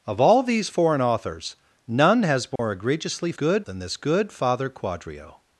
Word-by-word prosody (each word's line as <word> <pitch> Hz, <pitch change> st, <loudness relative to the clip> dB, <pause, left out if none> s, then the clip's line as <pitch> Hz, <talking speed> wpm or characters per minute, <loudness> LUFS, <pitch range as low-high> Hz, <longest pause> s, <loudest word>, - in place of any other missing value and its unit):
Of -, -, -6 dB
all 215 Hz, +7 st, +7 dB
these 230 Hz, -7 st, -1 dB
foreign 160 Hz, -5 st, +1 dB
authors, 115 Hz, -10 st, -3 dB, 0.3 s
none 155 Hz, -, +4 dB
has 135 Hz, -8 st, 0 dB
more 120 Hz, -5 st, -3 dB
egregiously 150 Hz, -, -3 dB
good 185 Hz, +10 st, -1 dB
than 95 Hz, -, -12 dB
this 90 Hz, 0 st, -7 dB
good 195 Hz, +9 st, -1 dB
Father 130 Hz, 0 st, -2 dB
Quadrio. 80 Hz, -, -11 dB
135 Hz, 160 wpm, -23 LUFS, 115-180 Hz, 0.3 s, all